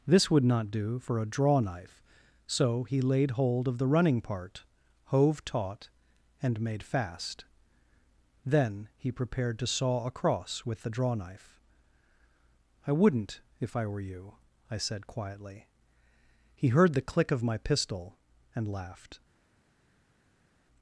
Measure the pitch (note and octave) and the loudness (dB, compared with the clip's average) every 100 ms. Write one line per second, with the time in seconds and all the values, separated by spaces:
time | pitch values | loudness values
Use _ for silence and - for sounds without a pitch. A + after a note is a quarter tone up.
0 | - G3 - D#3 B2 A#2+ G#2+ A2 G#2 B2 | 6 4 8 6 6 2 0 -4 -4 -6
1 | - A#2 A2 G#2+ C#3+ C#3+ G2+ F2 F#2 - | -4 -4 -2 2 4 4 2 -6 -16 -20
2 | _ - _ _ - - C3 A#2 B2 C3+ | _ -20 _ _ -8 0 0 0 -2 -2
3 | C3 C3+ C#3+ A#2+ C3 B2 B2+ A#2+ C3 D#3 | 2 2 0 0 0 0 -2 -2 2 4
4 | F3 A#2+ - G2 F2+ - _ _ _ _ | 4 2 -2 -10 -10 -18 _ _ _ _
5 | _ C3+ D3 D3+ - B2+ F#2+ G#2 - _ | _ 4 4 2 -6 -6 -6 -10 -18 _
6 | _ _ _ _ C3 A2 A2+ G#2+ - C#3 | _ _ _ _ -2 -2 -4 -6 -4 -4
7 | G2 E2+ - - - _ _ _ _ _ | -4 -8 -12 -12 -18 _ _ _ _ _
8 | _ _ _ _ B2+ D3 A#2 G2+ A2 _ | _ _ _ _ 2 2 2 -2 -12 _
9 | B2+ - A#2+ - B2 A2+ A#2+ - C3 B2 | -6 -4 -6 -4 -4 -4 -4 -2 0 0
10 | A#2+ - F3 G2+ - - A#2+ A2 A#2+ A2 | -4 -2 0 0 -4 -10 -8 -6 -6 -2
11 | B2+ A#2 F2+ G2 - _ _ _ _ _ | -2 -2 -8 -16 -20 _ _ _ _ _
12 | _ _ _ _ _ _ _ _ - D3 | _ _ _ _ _ _ _ _ -2 4
13 | G#3 B2 G2+ - _ _ A#2+ B2 A2 G2+ | 6 4 -4 -12 _ _ -6 -4 -4 -6
14 | F#2+ F2+ G2 - _ _ _ G#2+ - G#2 | -8 -12 -16 -20 _ _ _ -6 -6 -6
15 | - - G2 G2+ G2+ G2+ _ _ _ _ | -10 -10 -10 -10 -16 -18 _ _ _ _
16 | _ _ _ _ _ _ C#3 C3 F3+ C3+ | _ _ _ _ _ _ 4 6 6 4
17 | - - D#3+ C3+ A#2 A2 - D3 - G2 | -2 -2 0 0 0 -2 0 0 0 -8
18 | F2+ _ _ _ _ B2 G#2+ G2+ F2+ F2+ | -12 _ _ _ _ -6 -4 -6 -10 -16
19 | - - _ _ _ _ _ _ _ _ | -20 -20 _ _ _ _ _ _ _ _
20 | _ _ _ _ _ _ _ _ | _ _ _ _ _ _ _ _